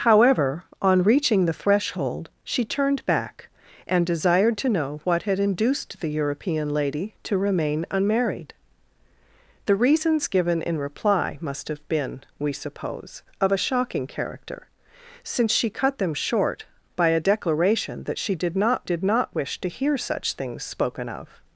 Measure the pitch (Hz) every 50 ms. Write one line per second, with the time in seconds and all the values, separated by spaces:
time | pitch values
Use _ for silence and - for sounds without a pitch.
0 | - 233 214 208 233 262 254 175 143 131 143 170 - _ - _ - 190 185 185
1 | 175 202 247 285 285 - 226 190 180 165 160 - - 202 202 208 - - - 180
2 | 147 123 139 151 165 - _ _ _ - - - 233 - - - 277 277 277 -
3 | - - 165 131 113 113 _ - - - _ _ - - - - - - 185 180
4 | 175 170 170 160 165 180 175 185 202 233 226 - - 262 220 170 143 135 147 151
5 | _ 180 175 170 - 214 190 190 202 202 190 185 214 247 277 - - _ - -
6 | - 151 151 156 147 147 143 143 - 190 160 156 151 147 147 151 147 143 131 147
7 | 185 214 _ _ _ - 208 185 196 202 190 175 156 147 151 156 165 - - 190
8 | 196 202 214 233 254 208 135 - 151 - - _ _ _ _ _ _ _ _ _
9 | _ _ _ _ _ _ _ _ _ _ _ _ _ - 202 196 233 269 294 311
10 | - 330 320 302 - - - 185 170 175 170 170 - - 170 151 139 147 - -
11 | - 208 202 170 143 160 160 139 160 147 135 - - - 151 147 _ _ 165 151
12 | 139 123 123 131 - _ _ _ 147 147 143 - - 147 _ - - 113 107 -
13 | - - - - _ _ _ _ 196 185 196 190 - - 269 247 247 - - 151
14 | 127 - - - 127 - - - - - - - - _ _ _ _ _ - -
15 | - - - - _ - - - 233 220 - - - 214 - - - 269 277 -
16 | 202 170 147 - - - 247 220 165 110 82 - - _ _ _ _ _ _ -
17 | 175 165 165 165 160 190 208 214 - 175 156 151 170 196 226 214 - - 127 139
18 | 135 147 151 - - - 190 160 180 170 165 190 202 226 247 - _ - 175 165
19 | 180 190 214 247 - - - 170 139 - - - - 175 - - 269 294 294 -
20 | - - - - - - - - 139 123 120 127 - - - - 147 127 - -
21 | 123 123 101 67 - - - - _ _ _